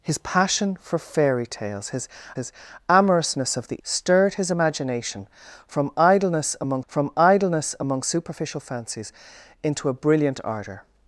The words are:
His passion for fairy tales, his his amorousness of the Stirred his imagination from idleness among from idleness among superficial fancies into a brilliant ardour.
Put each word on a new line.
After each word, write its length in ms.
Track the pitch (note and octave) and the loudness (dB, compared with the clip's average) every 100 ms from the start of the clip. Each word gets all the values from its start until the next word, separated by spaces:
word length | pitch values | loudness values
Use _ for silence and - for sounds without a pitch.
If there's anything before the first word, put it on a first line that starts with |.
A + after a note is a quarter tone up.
His 140 | - D3 | -4 -6
passion 600 | - F#3 F#3+ - G3+ F#3 | -2 0 0 0 -2 -4
for 160 | - E3 | -4 -6
fairy 480 | - - C#3+ B2+ | -2 0 2 2
tales, 440 | A#2+ - G#2 G2+ - | -4 -8 -8 -8 -8
his 200 | C3 - - - | -8 -10 -16 -14
his 200 | - B2 - - - - | -10 -10 -14 -20 -12 4
amorousness 720 | F3+ G3 F3 D#3 C#3 B2+ - | 4 6 2 2 -4 -4 -4
of 120 | - | -8
the 140 | - | -12
Stirred 520 | - - - F#3 G3 | -6 -4 2 4 4
his 160 | G3 F3+ | 0 -2
imagination 800 | F3 D#3+ D3+ C3+ A#2+ - G2+ G2+ _ - - _ | 0 0 0 -4 -4 -6 -10 -14 _ -20 -20 _
from 240 | D3 C#3 - | -2 -2 4
idleness 600 | E3+ G3 F#3 D#3+ D3 - | 6 6 2 0 -4 -6
among 240 | C3+ C3 B2+ | -4 -4 -2
from 240 | D3+ C#3+ - | -4 -2 4
idleness 600 | F3 G3 F#3+ D#3+ - - | 6 6 2 0 -4 -6
among 240 | C3+ C3+ | -4 -2
superficial 580 | - E3 - D#3+ D#3 D3 | -2 -4 -6 -8 -8 -8
fancies 500 | - B2 A2+ - G#2+ - - - - _ | -8 -10 -8 -12 -12 -16 -20 -20 -20 _
into 260 | D3+ C#3+ C#3+ | -4 -2 -4
a 60 | |
brilliant 440 | B2+ D3+ D#3 C#3+ C3+ | 0 2 2 2 -2
ardour. 400 | - A2 G2+ F#2+ _ _ | -8 -8 -8 -14 _ _